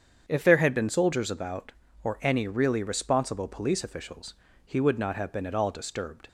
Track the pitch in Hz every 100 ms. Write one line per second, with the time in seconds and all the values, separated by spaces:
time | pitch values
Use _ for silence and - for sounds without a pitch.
0 | _ _ - 151 180 160 156 123 110 -
1 | 180 131 107 90 90 92 - - _ -
2 | 117 107 139 131 101 107 135 117 101 -
3 | - 131 131 98 92 - 110 185 - 82
4 | - - - - _ - _ 131 143 113
5 | 101 101 98 104 92 107 101 82 - -
6 | 85 76 -